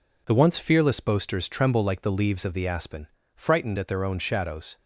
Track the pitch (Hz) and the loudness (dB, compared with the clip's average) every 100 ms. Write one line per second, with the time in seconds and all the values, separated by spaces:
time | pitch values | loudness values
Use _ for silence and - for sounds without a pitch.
0 | _ _ - 113 165 - - 160 151 - | _ _ 0 4 4 4 2 4 4 0
1 | - 104 - 95 - - 135 117 98 95 | 0 -2 -2 -4 -4 0 2 2 0 0
2 | 107 95 104 98 98 87 90 87 - 78 | -2 0 0 0 -2 -2 -4 -4 -6 -8
3 | 76 _ _ _ - 165 117 101 92 95 | -14 _ _ _ 0 0 0 -4 -2 -2
4 | 95 92 - 110 85 80 - - | -2 -2 -2 -2 -2 -8 -12 -16